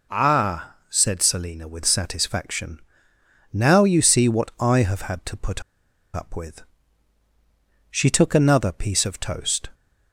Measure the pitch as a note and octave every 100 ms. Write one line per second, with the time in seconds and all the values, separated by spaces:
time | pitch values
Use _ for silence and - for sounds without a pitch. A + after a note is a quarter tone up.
0 | _ G2+ C#3 D3 G#2 E2+ - _ _ -
1 | - F#2 - F#2 F2 D#2+ D#2+ E2 - -
2 | F2+ - - F#2+ - - E2 E2 - _
3 | _ _ _ _ _ G2+ B2 F#3+ G3+ E3+
4 | - B2 A#2+ A2 A#2 - A#2+ B2+ G2+ G2
5 | - F2+ - - - F#2+ - _ _ _
6 | _ E2+ - F2+ D#2+ - - _ _ _
7 | _ _ _ _ _ _ _ _ _ -
8 | C#3 - E3+ D#3 C#3+ C#3 G2+ - G#2+ F#2
9 | G2+ - - E2+ - - - - _ _
10 | _